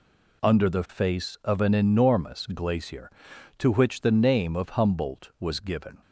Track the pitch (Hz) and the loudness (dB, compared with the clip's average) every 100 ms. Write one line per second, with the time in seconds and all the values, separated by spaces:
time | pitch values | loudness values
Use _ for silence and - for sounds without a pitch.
0 | _ _ _ _ 107 110 101 90 85 - | _ _ _ _ 2 4 4 0 -6 -2
1 | 95 90 - - - 98 104 104 101 104 | -2 -2 -8 -10 -4 0 2 2 2 4
2 | 127 123 - - - 90 85 87 - 67 | 4 2 -2 -12 -12 -6 -4 -4 -8 -16
3 | - _ - - - _ 135 104 127 - | -18 _ -20 -20 -20 _ 0 2 0 0
4 | 117 110 123 127 82 85 92 - 107 85 | 0 2 4 2 -2 -6 -4 0 0 0
5 | 73 65 - _ 85 78 98 80 - - | -4 -8 -20 _ -6 -6 -8 -10 -10 -20
6 | _ | _